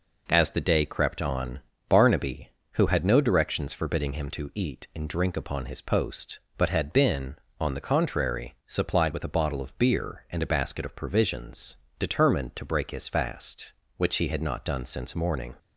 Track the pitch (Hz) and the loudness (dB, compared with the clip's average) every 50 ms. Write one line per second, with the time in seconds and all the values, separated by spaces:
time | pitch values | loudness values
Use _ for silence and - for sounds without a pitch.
0 | _ _ _ _ _ - 80 85 82 - - - 71 87 82 78 76 - - - | _ _ _ _ _ 2 4 4 4 4 0 -2 2 2 2 2 2 0 0 0
1 | 78 67 - - 85 73 67 64 65 62 62 62 _ _ _ _ _ _ 92 101 | 0 0 0 -2 -4 -2 -2 -2 -4 -4 -6 -10 _ _ _ _ _ _ 6 6
2 | 117 127 98 73 71 69 67 73 - - _ _ _ _ _ - 104 80 - 85 | 8 6 4 2 0 -4 -6 -8 -12 -20 _ _ _ _ _ 2 2 4 4 2
3 | 78 92 113 139 143 123 92 82 78 - - - 73 69 - - 82 73 85 78 | 4 4 4 4 4 4 2 2 2 0 -2 -4 -2 -4 -2 -4 -2 -2 0 -2
4 | 71 69 69 73 73 71 - - 73 71 _ 107 95 78 62 _ - _ _ 82 | -2 -2 -4 -4 -6 -6 -6 -6 -8 -6 _ -4 -4 -4 -4 _ -12 _ _ -6
5 | 76 71 - 85 90 92 87 - - - 73 69 62 62 67 - _ - 113 95 | -6 -4 0 0 0 0 0 -4 -6 -4 -4 -4 -4 -6 -8 -10 _ 0 0 0
6 | 67 58 - - - - - - _ _ _ - 87 85 90 82 73 78 - 139 | 0 0 -4 -8 -4 -6 -6 -8 _ _ _ -2 0 2 2 0 -2 2 2 2
7 | 143 113 78 69 67 65 76 _ _ _ _ _ 82 73 67 67 - - 135 156 | 4 4 2 -2 -4 -6 -10 _ _ _ _ _ -2 -2 -2 -4 -2 0 0 0
8 | 175 - - 73 69 64 60 60 60 60 - _ _ - - - 92 - - 90 | 0 0 0 0 0 0 -2 -4 -8 -10 -14 _ _ -4 -2 -2 -2 2 2 2
9 | 82 78 78 82 - 82 - 82 78 76 71 69 67 - - _ 123 127 107 65 | 2 2 0 -4 -6 -2 0 0 0 0 -2 -4 -6 -8 -2 _ 2 2 2 0
10 | 50 52 - - - _ - 85 80 - 78 71 65 - - - - 69 - - | -2 -6 -12 -14 -12 _ -4 -4 -2 0 0 0 0 -2 -4 -6 -6 -8 -8 -8
11 | 69 67 80 107 110 - - 58 57 57 - - - - - - _ _ _ _ | -6 0 2 2 2 2 -2 -6 -8 -8 0 2 2 2 2 -4 _ _ _ _
12 | 95 87 - - 156 147 98 73 67 - - - - - 82 76 69 - - 65 | -4 -2 2 2 4 4 4 2 -2 -4 -8 -10 -6 -2 -2 -2 -2 -2 -4 -6
13 | - - - 80 64 57 - - - - - - - - _ _ _ _ _ - | -6 -2 0 0 -2 -2 -4 -4 -2 -2 -2 -2 -6 -8 _ _ _ _ _ -2
14 | 90 85 - - 87 76 80 71 78 76 62 - - - 71 65 62 - - 65 | -2 0 0 0 0 0 0 -2 -2 -2 -4 -4 -4 -4 -4 -2 -2 -2 -2 -2
15 | 64 - - 82 82 87 78 65 60 64 65 - _ _ _ | -4 -4 -4 -2 -2 -2 -2 -2 -4 -8 -12 -16 _ _ _